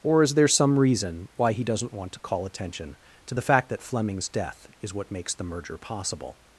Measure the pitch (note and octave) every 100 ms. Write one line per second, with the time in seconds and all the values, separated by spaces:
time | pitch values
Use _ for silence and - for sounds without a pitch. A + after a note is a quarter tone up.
0 | D3+ D#3+ D3 D3 D3 - C#3+ C#3 C3+ A#2
1 | F#2+ E2 F#2 - A#2 A2+ A#2 G#2+ A#2 G#2+
2 | F#2 - - F#2 F#2+ - F2+ - D2+ -
3 | - - - B2+ - C3+ - A2+ - B2
4 | A2 F#2+ - A2 E2+ - - _ G#2 G2+
5 | G2 F#2+ - - F2+ F2 E2+ D#2+ - G#2+
6 | F#2 D#2 B1+ - _